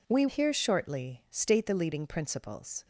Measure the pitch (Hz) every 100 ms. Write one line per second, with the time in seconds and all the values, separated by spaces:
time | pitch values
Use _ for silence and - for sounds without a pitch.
0 | _ 254 277 - 294 285 - 185 - 139
1 | 127 123 _ - - 220 214 190 165 147
2 | 151 170 147 - - - - -